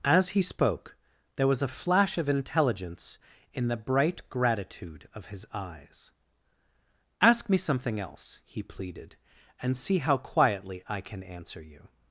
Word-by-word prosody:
As 180 0 +5
he 195 +1 +2
spoke, 180 - -1 0.4
there 135 0 +2
was 135 0 +2
a 140 - +1
flash 180 +8 +2
of 155 -4 -1
intelligence 125 - -1 0.4
in 120 -1 -2
the 120 - -1
bright 135 +9 0
gratitude 100 -10 -3
of 105 -4 -13
his 100 +1 -10
eyes. 85 -7 -10 1.1
"Ask 235 0 +7
me 195 - +5
something 130 - 0
else," 85 -8 -7
he - - -8
pleaded; 90 -3 -12 0.4
"and 130 +1 -1
see 185 +9 +3
how 145 -3 +2
quietly 95 -7 +1
I 105 -2 -4
can 95 0 -11
answer 90 -3 -12
you." 75 -2 -21
120 Hz, 150 wpm, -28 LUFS, 95-145 Hz, 1.1 s, Ask